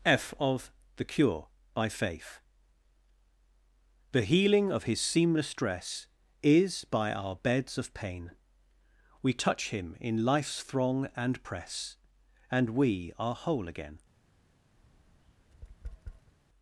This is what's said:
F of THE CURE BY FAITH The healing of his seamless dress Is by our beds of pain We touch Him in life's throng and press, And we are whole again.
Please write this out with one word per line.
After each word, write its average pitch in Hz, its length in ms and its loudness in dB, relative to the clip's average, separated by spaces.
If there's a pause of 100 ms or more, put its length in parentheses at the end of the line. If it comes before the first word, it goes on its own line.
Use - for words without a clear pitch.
F 147 360 4
of 135 320 0 (240)
THE - 100 -4
CURE 98 400 2 (300)
BY 110 140 2
FAITH - 520 -6 (1700)
The 127 100 4
healing 196 480 4
of 120 140 -2
his 113 140 0
seamless 165 540 2
dress - 540 -4 (340)
Is 170 440 4
by 107 280 0
our 98 220 -4
beds 127 420 0
of 127 160 -6
pain 90 380 -8 (920)
We 131 120 2
touch - 360 -2
Him 90 300 -6
in 113 260 0
life's 139 380 0
throng 131 520 -2
and 123 280 -2
press, - 560 -10 (520)
And 123 200 0
we 110 500 0
are 117 160 -2
whole 123 320 -4
again. 78 320 -12 (2500)